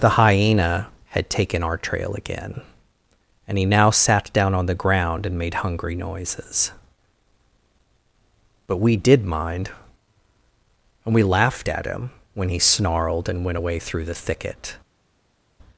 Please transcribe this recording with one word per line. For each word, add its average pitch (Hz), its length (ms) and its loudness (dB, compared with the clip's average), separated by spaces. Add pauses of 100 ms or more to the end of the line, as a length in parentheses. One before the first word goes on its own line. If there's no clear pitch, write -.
The 113 80 6
hyena 101 800 4 (220)
had - 200 -4
taken 92 320 -2
our 82 160 -4
trail 90 380 -6
again, 92 460 -10 (880)
and 101 100 -2
he 95 60 2
now 107 260 6
sat - 420 2
down 95 220 2
on 92 120 0
the 92 80 -2
ground 92 520 0
and 87 100 -4
made 82 180 -4
hungry 85 420 -4
noises. 87 720 -6 (2000)
But 95 80 -2
we 113 180 2
did 123 300 4
mind, 85 460 -4 (1300)
and 110 80 -2
we 113 120 6
laughed 98 420 2
at 80 180 -4
him 120 260 -8 (220)
when 95 160 -4
he 87 120 -2
snarled 82 680 0
and 90 160 -4
went 85 140 -2
away 85 220 -4
through 80 260 -6
the 82 80 -8
thicket. - 600 -8 (1040)